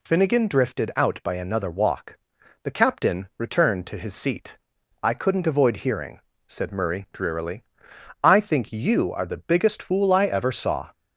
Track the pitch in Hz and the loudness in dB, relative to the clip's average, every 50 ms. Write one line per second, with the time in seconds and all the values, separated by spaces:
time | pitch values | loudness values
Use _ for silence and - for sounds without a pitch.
0 | _ - 170 175 196 185 240 240 226 202 - 135 127 - - - 117 104 - - | _ 0 2 2 4 4 4 2 2 2 2 2 2 2 0 -4 -4 -2 0 0
1 | 143 104 - - _ 98 90 90 90 90 107 110 98 90 82 92 107 98 69 - | 0 0 0 -2 _ -4 -4 -4 -4 -2 -2 -2 -2 -4 0 0 0 0 0 -2
2 | - - - _ _ _ _ _ _ - _ _ _ 139 - - 226 247 240 - | -8 -20 -20 _ _ _ _ _ _ -20 _ _ _ -8 0 2 2 2 2 0
3 | - 104 87 90 98 - _ - 92 - - - 170 123 101 92 87 - - 87 | 0 0 0 0 -6 -10 _ -8 -8 -2 2 2 2 2 2 -2 -4 -8 -10 -8
4 | 85 107 - - - 139 117 - _ - - _ _ _ _ _ _ _ _ _ | -8 -6 -6 -2 -2 -2 -4 -4 _ -18 -20 _ _ _ _ _ _ _ _ _
5 | - 110 123 - - 196 190 196 170 170 139 143 139 123 113 92 - 135 110 82 | -2 -2 -2 0 0 0 0 2 0 0 2 4 4 4 2 0 -2 -2 -2 -2
6 | 73 58 57 - _ _ _ _ _ _ - - 98 87 101 98 90 82 85 98 | -6 -10 -12 -18 _ _ _ _ _ _ -6 -6 -6 -4 -2 -2 -2 -2 -2 -4
7 | 101 _ - - 95 85 80 82 82 85 92 110 _ _ _ _ - - - - | -8 _ -8 -4 -4 -2 -2 -4 -6 -6 -8 -10 _ _ _ _ -20 -20 -20 -20
8 | - - - _ - 156 185 214 208 - 160 135 113 - - 107 117 190 240 175 | -20 -20 -8 _ 4 6 6 6 4 2 0 0 0 -2 -6 -4 -2 0 0 2
9 | 107 92 95 92 92 90 90 90 - - 170 175 220 208 - - - - 180 196 | 0 -2 -2 -4 -4 -4 -6 -8 -2 0 0 2 2 0 -2 -2 -6 -4 -2 0
10 | 202 190 185 190 202 196 196 196 175 131 127 - - 101 78 67 69 - _ _ | 2 2 2 2 2 2 0 0 0 -2 -2 -2 -2 -2 -2 -2 -6 -10 _ _
11 | _ _ _ | _ _ _